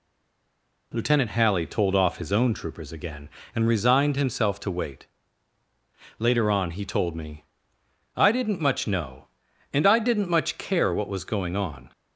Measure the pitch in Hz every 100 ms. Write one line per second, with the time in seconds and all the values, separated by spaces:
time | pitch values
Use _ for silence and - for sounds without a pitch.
0 | _ _ _ _ _ _ _ _ _ 120
1 | 107 147 117 120 113 92 80 - 98 95
2 | 90 - 82 104 127 107 82 76 78 80
3 | 82 71 73 - - 113 113 110 117 131
4 | 147 139 135 - 107 95 - 87 78 67
5 | - _ _ _ _ _ _ _ _ _
6 | - _ 117 120 107 101 90 87 98 107
7 | 87 80 78 76 _ _ _ _ _ _
8 | _ - 165 240 220 175 147 - - 95
9 | 71 65 _ _ _ _ _ 143 185 226
10 | 220 214 175 170 156 - - 185 104 90
11 | 104 98 - 104 90 95 92 71 - _
12 | _